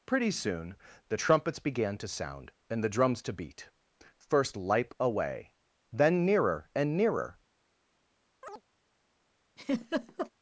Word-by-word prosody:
Pretty 250 -5 +2
soon 90 - -4 0.3
the 110 - -1
trumpets 155 +7 +3
began 115 -8 -2
to 110 - -9
sound 70 -7 -8 0.2
and 115 -1 -2
the 110 - +1
drums 125 +2 +2
to - - -5
beat, - - -13 0.5
first 140 -6 +1
lipe 100 +5 0
away, 125 -4 -2 0.4
then 165 +8 +4
nearer 200 +1 +2
and 145 +3 +1
nearer. 220 +4 +1
125 Hz, 110 wpm, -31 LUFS, 105-160 Hz, 0.5 s, then